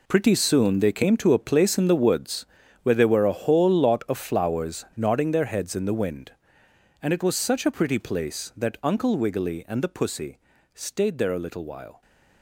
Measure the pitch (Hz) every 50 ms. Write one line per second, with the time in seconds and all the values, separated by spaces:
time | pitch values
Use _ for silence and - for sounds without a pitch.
0 | _ _ - 202 - 240 190 - - - 151 139 113 98 95 98 104 104 101 -
1 | 160 185 226 226 - 185 127 110 - - 143 147 180 202 - - 185 180 180 151
2 | 120 117 90 73 65 - - - - _ _ _ _ _ _ _ _ 127 117 113
3 | 117 110 113 107 104 101 92 - - - 151 165 175 185 190 175 143 117 117 113
4 | - - 131 - - - 117 101 90 85 82 82 80 82 82 - - - _ 117
5 | 110 107 117 131 151 156 156 160 151 120 113 101 90 87 - 95 95 101 110 110
6 | 104 87 76 69 64 - _ _ _ _ _ _ _ _ _ _ _ _ _ _
7 | - 147 170 175 185 185 160 - - - 254 262 - 311 - - 170 131 139 110
8 | - - 104 87 80 73 - - - - _ 104 117 113 - - - 143 190 233
9 | - 254 226 151 113 107 90 98 90 87 82 82 - - 110 123 147 180 _ -
10 | 127 107 - - 80 71 65 _ _ _ _ _ _ _ _ - - - _ -
11 | 202 - - 127 110 92 90 87 85 82 - 90 82 73 69 65 64 55 - _
12 | _ _ _ _ _ _ _ _